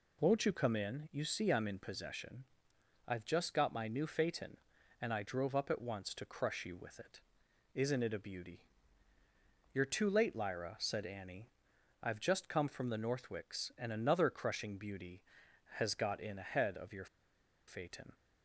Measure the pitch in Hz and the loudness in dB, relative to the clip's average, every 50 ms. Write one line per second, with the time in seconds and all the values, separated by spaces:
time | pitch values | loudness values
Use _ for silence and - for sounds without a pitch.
0 | _ _ _ - 147 170 226 214 - 226 175 - - 123 113 107 101 101 120 147 | _ _ _ 4 6 6 6 6 4 2 2 4 2 4 4 2 0 0 -2 -4
1 | 151 156 - 139 151 - - - 220 196 143 113 110 104 98 95 - - 98 - | -8 -6 -4 -4 -2 -2 -2 0 2 4 4 4 2 0 -2 -4 -6 -6 -6 -6
2 | 87 73 - - - - - 123 131 _ - _ _ _ _ _ _ _ _ _ | -6 -6 -6 -8 -8 -10 -12 -14 -14 _ -20 _ _ _ _ _ _ _ _ _
3 | _ - 120 113 107 - 156 170 175 - - 151 147 - - 117 110 110 113 135 | _ -2 -2 -2 2 2 2 2 2 2 4 4 4 4 2 0 -2 0 0 0
4 | 156 156 - - 160 170 - - - - - _ _ _ _ _ _ _ - _ | 0 0 4 4 4 4 2 -4 -8 -10 -12 _ _ _ _ _ _ _ -10 _
5 | 123 117 113 104 104 - - 127 135 135 135 139 139 - 160 - 117 120 110 101 | -2 0 0 -2 -2 0 0 2 2 4 2 0 2 2 -2 -2 0 -4 -4 -2
6 | 90 - - - - _ - - 127 110 - - - 92 87 87 80 85 - - | -4 -6 -8 -8 -10 _ -2 0 0 0 0 -2 -6 -6 -8 -8 -10 -14 -14 -16
7 | - - - - _ _ _ _ _ _ _ _ _ _ _ 127 135 139 147 127 | -16 -16 -18 -20 _ _ _ _ _ _ _ _ _ _ _ 0 2 2 4 2
8 | 120 110 107 101 - 101 95 90 87 87 85 - - _ _ _ _ _ _ _ | 2 2 0 -2 -4 -6 -10 -8 -10 -10 -14 -16 -20 _ _ _ _ _ _ _
9 | _ _ _ _ _ _ _ _ _ _ _ _ _ _ _ 131 139 135 - - | _ _ _ _ _ _ _ _ _ _ _ _ _ _ _ 0 2 2 2 2
10 | 214 202 190 214 233 190 - 110 104 98 92 87 87 85 107 - - - - 107 | 2 6 6 6 4 4 2 0 0 0 0 -2 -4 -6 -4 -4 -4 -2 -2 -2
11 | 98 95 98 98 95 92 90 95 117 - _ _ _ _ _ _ _ _ _ _ | -2 -4 -8 -8 -10 -10 -12 -12 -14 -16 _ _ _ _ _ _ _ _ _ _
12 | - 123 110 107 - - 190 - - _ - 160 147 135 - - 131 123 113 107 | -4 -4 -2 0 2 2 2 2 0 _ 2 2 2 2 0 -2 -2 -2 0 0
13 | 110 117 123 127 - - 98 - - _ - - - - - - 127 117 110 107 | 0 0 0 -2 -4 -8 -8 -8 -8 _ -6 -6 -6 -6 -6 -6 -6 -4 -2 0
14 | 113 135 165 175 165 135 - - - 117 98 - - 104 101 95 107 104 101 92 | 4 4 6 6 6 4 4 2 -2 0 0 0 -4 -6 -6 -6 -6 -6 -6 -6
15 | 90 90 90 90 _ _ - - - - - _ _ - - - 117 104 - - | -8 -10 -12 -14 _ _ -20 -20 -20 -20 -20 _ _ -14 -2 -2 0 0 0 0
16 | 113 104 101 - 87 107 101 98 95 - - 147 123 101 90 85 - 104 107 95 | 0 0 0 -2 -4 -6 -6 -8 -8 -2 2 2 2 2 0 -4 -10 -8 -8 -10
17 | 92 - _ _ _ _ _ _ _ _ _ _ _ - - 98 90 85 - - | -10 -10 _ _ _ _ _ _ _ _ _ _ _ -12 -10 -10 -10 -10 -12 -14
18 | - - - _ _ _ _ _ | -14 -16 -18 _ _ _ _ _